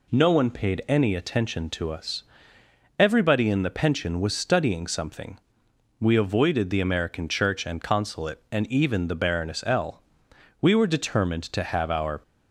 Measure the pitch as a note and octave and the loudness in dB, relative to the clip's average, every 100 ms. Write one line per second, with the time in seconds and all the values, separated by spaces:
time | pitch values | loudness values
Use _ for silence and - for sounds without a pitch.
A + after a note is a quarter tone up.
0 | _ A#2+ E3 E3 B2 - B2+ - - D3 | _ 2 4 4 2 0 -2 -2 0 2
1 | B2 F2+ - A#2+ A#2 - D#2+ - E2 D#2 | 2 0 -2 -2 -2 -4 -6 -6 -6 -6
2 | - - _ - - - _ _ _ - | -10 -12 _ -20 -20 -20 _ _ _ 2
3 | G3+ A#3 E3 C3 A2 G2 F#2 - D#3 C#3 | 2 4 4 4 4 2 0 0 0 0
4 | F2 E2+ G2+ - - F3+ D3 E2+ F2 - | -2 -2 -2 -4 0 0 2 -4 -6 -6
5 | D#2+ - - - _ _ _ _ _ _ | -6 -10 -14 -16 _ _ _ _ _ _
6 | A2 A2+ G2 G#2 D#3 C#3 F#2 G2 F#2 F2+ | 2 4 4 2 2 2 0 0 2 0
7 | E2+ - G#2 - G2+ F#2 F2 E2 - G#2 | -2 -6 -6 -2 -2 -2 -6 -8 -2 -2
8 | G#2 - D#2+ D#2 _ G#2+ G#2+ C3 D#3 G#2 | -2 -6 -8 -8 _ -4 0 0 2 0
9 | E2+ E2 F2+ E2+ D#2+ - - B2 D#2+ - | -2 -2 0 0 -4 -6 -2 -2 -2 -10
10 | _ _ _ - - _ E3 A3 G#3+ D#3 | _ _ _ -20 -20 _ 4 4 2 0
11 | - A2+ F2+ E2 - - F2+ F2 E2 D#2+ | 0 0 0 -2 -4 -6 -2 -2 0 -2
12 | D#2 D2 _ _ _ | -2 -6 _ _ _